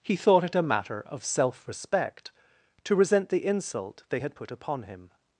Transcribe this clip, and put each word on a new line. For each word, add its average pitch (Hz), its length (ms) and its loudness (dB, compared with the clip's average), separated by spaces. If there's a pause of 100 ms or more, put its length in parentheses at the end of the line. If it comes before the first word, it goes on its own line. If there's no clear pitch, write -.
He 208 120 0
thought 180 280 6
it 175 120 -6
a 180 80 2
matter 107 440 -2
of 135 160 -12
self - 440 -2
respect - 640 -4 (540)
to 208 100 2
resent 196 340 4
the 180 180 -2
insult 123 640 -6
they 127 140 -2
had 147 160 -8
put - 180 -14
upon 127 320 -8
him. 92 260 -16 (300)